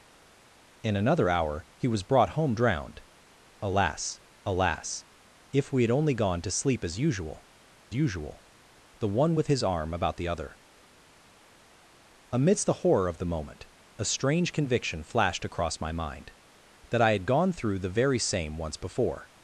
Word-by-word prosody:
In 105 -2 0
another 100 -3 +3
hour, 80 -4 0
he 135 - -2
was 110 -6 0
brought 130 +8 +5
home 155 -6 0
drowned. 105 - 0 0.6
Alas! - - 0 0.3
alas! - - -1 0.5
if 140 +1 +1
we 130 -3 +3
had 115 - +3
only 145 +2 +3
gone 95 -7 0
to 105 - -6
sleep 120 +3 +1
as 85 +2 -5
usual 135 - -2 0.5
usual, 130 - -3 0.5
the 110 - -1
one 145 +11 +3
with 155 -1 +2
his 140 -5 +2
arm 85 -3 -1
about 85 -2 -2
the 85 - -4
other! 85 -2 -6 1.7
Amidst 180 +12 +4
the - - 0
horror 165 - +5
of 85 - -5
the 95 - -6
moment, 80 -4 -7 0.3
a - - -3
strange 160 +6 +2
conviction 120 - -1
flashed - - +1
across - - -3
my 80 - -4
mind, 80 -4 -8 0.6
that 120 - +2
I 110 -1 +7
had 100 -3 0
gone 150 - +3
through 110 - -2
the 95 0 -6
very 125 +1 +4
same 80 -7 -1
once 80 -1 -6
before. - - -3
105 Hz, 155 wpm, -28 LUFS, 85-135 Hz, 1.7 s, I